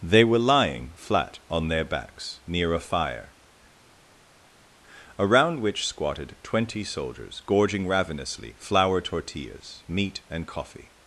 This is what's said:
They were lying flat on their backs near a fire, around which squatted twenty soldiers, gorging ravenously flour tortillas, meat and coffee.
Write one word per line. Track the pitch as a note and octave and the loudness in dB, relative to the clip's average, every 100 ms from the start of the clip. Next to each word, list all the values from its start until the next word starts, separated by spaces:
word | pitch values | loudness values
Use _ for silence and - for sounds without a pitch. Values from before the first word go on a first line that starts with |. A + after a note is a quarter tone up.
They | E2+ A2 | 6 6
were | A2+ A#2 | 8 6
lying | A#2+ C#3 G2 B1 C2 | 6 4 2 -2 -12
flat | - - G2+ - - - | -16 0 0 0 -10 -4
on | E2+ D#2+ | -2 0
their | D#2+ | 0
backs | D2 D2 A1 - - - - | 0 -4 -6 -16 -16 -14 -6
near | F2 E2+ | -2 0
a | E2+ | 0
fire, | - F2 D2+ A#1+ - - _ _ - _ - - _ _ _ _ _ _ _ _ - - - - | 0 -2 -2 -6 -14 -20 _ _ -20 _ -20 -20 _ _ _ _ _ _ _ _ -20 -20 -18 -2
around | G2 B2 D#3+ D#3 | 4 6 4 0
which | G#2+ G2+ - | -2 -2 -8
squatted | - D2 C#2+ C#2 - | -4 -4 -4 -10 -14
twenty | - A2+ A2+ G#2+ | -4 -2 -2 -6
soldiers, | G2 - C2 A#1+ G1+ - | -8 -8 -8 -10 -16 -16
gorging | - G2+ G#2 G2 F#2 | 2 4 4 0 0
ravenously | F#2+ F2+ D2 C2 - A1+ - | 0 0 -4 -8 -10 -14 -16
flour | - G2 F#2+ F#2 | 0 4 4 2
tortillas, | - E2+ - D#2 A#1+ - - - - | 0 -6 -6 -10 -12 -14 -18 -18 -6
meat | F2+ G2 - - | -2 -2 -4 -10
and | E2 D#2+ | -8 -8
coffee. | - C#2 - - _ | -10 -12 -16 -20 _